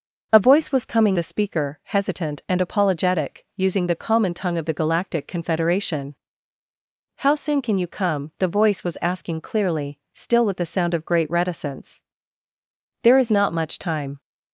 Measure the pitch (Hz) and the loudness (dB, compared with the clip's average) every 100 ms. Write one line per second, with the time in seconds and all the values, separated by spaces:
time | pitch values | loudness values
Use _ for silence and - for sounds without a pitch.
0 | _ _ _ 220 220 294 - 262 - 226 | _ _ _ 4 6 4 4 -2 0 2
1 | 214 185 165 - 208 165 143 143 - 202 | 2 2 -2 -2 -2 -2 -4 -6 -2 -2
2 | 202 - 156 147 - 180 180 - 202 180 | -2 -4 -4 -6 -4 -2 0 2 0 2
3 | 180 180 143 - _ - 190 180 180 170 | 0 0 -4 -10 _ -2 0 0 -2 -2
4 | - 226 196 170 180 170 160 156 156 165 | 0 2 2 -2 -2 -2 -2 -2 0 0
5 | 190 156 - 170 170 160 165 185 - 147 | -2 -6 -4 -6 -2 -2 0 0 -2 -4
6 | 139 - _ _ _ _ _ _ _ _ | -6 -12 _ _ _ _ _ _ _ _
7 | _ _ 269 302 - 294 254 196 175 - | _ _ 0 0 0 -2 0 -2 -2 -2
8 | 185 147 147 _ 180 202 214 196 175 - | -2 -2 -6 _ -2 2 2 0 -4 -4
9 | 175 180 - 160 - 220 196 160 143 147 | -4 -4 -4 -6 -4 -2 0 -2 -4 -10
10 | _ - - 233 220 185 170 190 175 170 | _ -12 0 2 2 0 -2 0 0 -2
11 | - 170 160 170 180 165 147 135 - - | 0 0 2 0 -2 -2 -6 -6 -10 -12
12 | _ _ _ _ _ _ _ _ _ _ | _ _ _ _ _ _ _ _ _ _
13 | 233 262 240 208 202 165 160 - 180 156 | 4 6 4 2 2 -2 -4 -4 -4 -4
14 | 139 139 _ _ _ | -6 -10 _ _ _